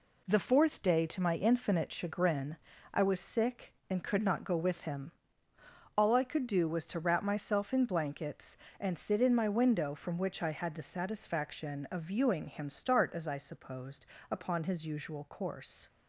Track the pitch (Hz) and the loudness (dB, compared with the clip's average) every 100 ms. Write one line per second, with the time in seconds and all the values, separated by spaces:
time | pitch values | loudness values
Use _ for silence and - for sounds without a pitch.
0 | _ _ - 208 - 262 311 - 185 165 | _ _ 0 0 4 4 4 2 2 2
1 | 165 - 180 120 214 240 - 175 - - | 2 0 -2 2 2 2 2 0 0 -4
2 | 170 165 180 147 139 151 - - - - | -6 2 2 2 -4 -8 -16 -20 -4 2
3 | 196 185 - - 233 - - _ _ 185 | 2 2 -2 0 0 -2 -20 _ _ -4
4 | - 202 208 160 - 170 175 170 - 139 | 0 0 2 0 0 0 0 -2 -6 -6
5 | 135 _ _ _ _ _ - - - - | -8 _ _ _ _ _ -20 -20 -4 2
6 | 214 247 254 302 247 190 160 165 - 175 | 4 4 2 -2 0 2 2 0 -2 -2
7 | 170 170 202 208 - 202 202 262 247 180 | 2 2 2 -2 0 0 2 0 2 0
8 | 151 - 151 - - - - - 190 170 | -2 -4 -8 -8 -16 -18 -20 -6 -4 -4
9 | - 208 254 240 214 208 254 196 143 147 | 0 2 4 4 2 4 4 4 0 -4
10 | - 170 190 - 165 151 170 156 - 180 | -4 -2 -2 0 -2 -2 -4 -6 -8 -4
11 | 185 214 - 160 147 - 151 143 143 175 | -4 -6 -4 -4 -2 -6 -6 -6 -6 -6
12 | 160 208 269 165 147 - 143 - - 254 | -4 0 2 2 -4 -8 -8 -6 2 4
13 | 175 175 156 139 - - - 131 131 139 | 4 0 -4 -4 -6 -14 -10 -10 -8 -12
14 | - - - 208 - 170 160 175 156 151 | -18 -20 -6 -6 -2 -2 0 -2 -4 -6
15 | - 151 143 - 185 131 - - - _ | -6 -10 -10 -6 -6 -6 -10 -12 -16 _